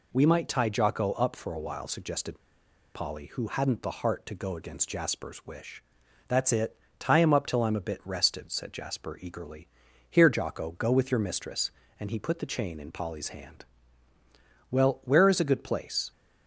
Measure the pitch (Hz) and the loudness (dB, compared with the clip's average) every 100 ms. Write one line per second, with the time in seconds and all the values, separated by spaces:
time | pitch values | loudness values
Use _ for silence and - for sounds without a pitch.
0 | _ 131 147 170 170 - 117 107 107 - | _ 4 6 6 2 0 0 2 2 2
1 | 98 - 123 - 98 78 78 76 - - | -2 2 0 0 -8 -6 -6 -8 -8 -8
2 | 92 85 - 78 _ _ _ _ _ - | -6 -6 -6 -10 _ _ _ _ _ -8
3 | 76 76 73 - 110 - 139 110 87 - | -6 -6 -8 -6 -4 0 0 0 -4 -2
4 | 98 92 - 95 98 85 80 76 - 95 | -2 -2 -6 -6 -4 -6 -8 -6 -4 -2
5 | 80 - - - - 76 - - _ _ | -4 -6 -10 -12 -14 -14 -14 -18 _ _
6 | _ _ _ 127 131 113 110 _ _ _ | _ _ _ 0 2 0 0 _ _ _
7 | - 151 165 147 - 120 113 107 95 98 | 2 4 6 4 2 0 2 0 -2 -6
8 | 95 90 - 92 - - 90 - - - | -6 0 0 -2 -10 -10 -8 -10 -10 -10
9 | - 78 90 87 76 78 - _ _ _ | -10 -10 -10 -10 -12 -14 -18 _ _ _
10 | _ - 165 120 80 - 82 85 117 127 | _ 6 6 6 -4 -4 -8 -2 2 2
11 | 131 120 98 - - - - _ _ _ | 2 0 0 -4 -6 -6 -6 _ _ _
12 | 101 104 - 170 143 - 98 78 73 - | -6 -4 -4 -4 -4 -4 -4 -6 -10 -6
13 | 85 78 - 76 73 76 - _ _ _ | -6 -6 -10 -12 -16 -20 -20 _ _ _
14 | _ _ _ _ _ _ _ 127 135 - | _ _ _ _ _ _ _ 4 4 2
15 | - 147 196 185 143 135 - 98 - - | 4 6 6 4 2 0 0 -4 -2 -8
16 | - _ _ _ | -8 _ _ _